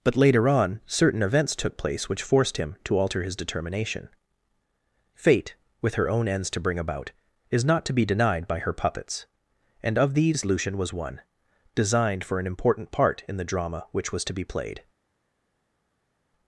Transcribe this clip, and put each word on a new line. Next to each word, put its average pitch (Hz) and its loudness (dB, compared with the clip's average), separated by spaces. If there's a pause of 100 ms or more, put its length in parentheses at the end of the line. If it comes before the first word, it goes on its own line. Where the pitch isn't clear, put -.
But 120 2
later 127 6
on 110 2
certain 117 2
events 131 2
took - -4
place - -4
which 98 -4
forced - 2
him 80 -4 (100)
to 104 2
alter 95 0
his 90 -6
determination. 92 -6 (1040)
Fate, - 2 (260)
with 113 0
her 80 2
own 113 0
ends 95 -4
to - -4
bring 87 -2
about 76 -6 (400)
is 123 0
not 160 0
to - -4
be 123 2
denied 101 0
by 82 -4
her - -4
puppets; - -4 (560)
and 110 0
of 135 2
these 151 2
Lucian 98 0
was 95 -4
one, 71 -8 (540)
designed 107 2
for 95 -2
an 92 -4
important - 0
part 113 0
in 98 -6
the 92 -4
drama 85 -6
which - -4
was 92 -4
to - -6
be 92 -6
played. 58 -8 (1600)